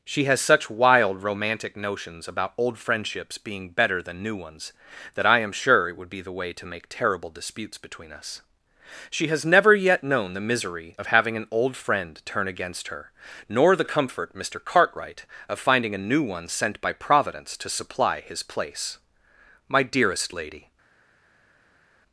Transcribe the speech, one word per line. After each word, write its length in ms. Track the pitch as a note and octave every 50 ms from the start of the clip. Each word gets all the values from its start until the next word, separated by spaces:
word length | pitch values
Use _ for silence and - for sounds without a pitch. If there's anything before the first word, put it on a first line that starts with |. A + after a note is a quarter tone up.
| _
She 220 | - - D3 C#3
has 160 | C#3 C3+ A#2+
such 280 | - - D#3 D3 - -
wild 540 | A2 G#2+ B2 B2+ B2+ B2 A2+ F#2+ F#2+ F#2 F#2+
romantic 540 | G#2 G2+ G2+ G#2 G#2+ A2 G#2 - G#2+ _
notions 500 | G#2 G2+ G2+ G2+ F#2 - F2 E2+ E2 -
about 260 | - - F#2+ F#2 G2 _
old 200 | - A#2+ B2 A#2
friendships 600 | G#2+ - - A#2 A2 G#2 - - F#2 E2+ _ -
being 320 | - _ A2+ G#2 F#2+ F#2 F2
better 320 | F2 - A#2 G#2+ F#2+ F2+
than 220 | E2 F2 F2 F2 G2
new 120 | A2 A2
ones, 380 | G2 E2+ D#2 D#2 D#2+ - - _ _ _ - - - - - _
that 120 | - G2
I 140 | G#2 A#2 A#2+
am 120 | A2 G2+
sure 380 | F#2+ - - C3+ B2+ G#2 F2 F2
it 80 | E2+
would 120 | F2+ F#2 F2+
be 120 | G2+ F#2+
the 100 | F2 F#2
way 220 | F2+ F#2 F2+ F2 F2
to 120 | - -
make 200 | F2+ F2 F2 - _
terrible 400 | - - - A2 - F2 E2+ E2+
disputes 480 | D#2+ E2+ - - - A#2+ G#2+ - -
between 340 | - - - - - F2 D#2
us. 300 | D2+ D2 - - - - _ _ _ _ _ _ _ _ _ - - - - -
She 180 | - - E3+
has 180 | D3 D#3+ D3 C3+
never 280 | D#3+ F3 G3 G3 G#3+ G#3
yet 300 | G3+ F#3 F#3 F#3 - -
known 300 | C#3 C#3 B2 G2+ F2+ F2+
the 80 | F#2+
misery 560 | G#2 A2 B2 A#2 G2+ F#2 F2 E2 E2 E2+ -
of 120 | - G2+
having 300 | - A#2 A2+ A2 A2+ A2+
an 120 | A2 A2 _
old 260 | G#2+ A2+ B2 C3+ B2
friend 460 | - - - A2 G2 F2+ E2 D2+ - _
turn 220 | - - G#2+ G2
against 420 | F#2+ F#2 F#2 F#2 F2+ E2+ - -
her, 240 | - D#2 D2 D2+ - _ _ - - - - -
nor 280 | - G#2 A#2+ D3 F3+ F#3+
the 100 | E3 D3+
comfort, 500 | - - D3+ C3+ B2 - - E2 - _
Mister 240 | G2 F#2 - - -
Cartwright, 680 | _ - - F3+ E3 - - D#2+ D#2 D#2 D2+ - - _ - - -
of 100 | - G#2
finding 380 | - - C3+ B2+ B2+ A#2 A2 G#2
a 100 | F#2+ G2
new 160 | G#2 B2+ D#3+
one 260 | D3+ A2 F2+ E2+ E2+
sent 320 | E2+ - - A#2+ G#2+ G2+ -
by 100 | - F#2
Providence 640 | E2+ _ - - C#3+ D3 B2+ F2+ D#2+ D2 D2 - -
to 140 | - - G2
supply 500 | - - - _ - - B2 G2 D#2+ D2+
his 240 | - - E2+ - -
place!" 540 | - - A2 F2+ D2 - - - - - _ _ _ _ _ _ _ _ _ _ _ _ _ _ _
"My 120 | - C3+
dearest 520 | C3+ B2 - C3+ A#2 G2 E2+ - - -
lady! 400 | F2+ F2 D#2+ C#2+ - D2+ - _ _ _ _ _ _ _ _ _ _ _ _ _ _ _ _ _ _ _ _ _ _ _ _ _ _ _ _ _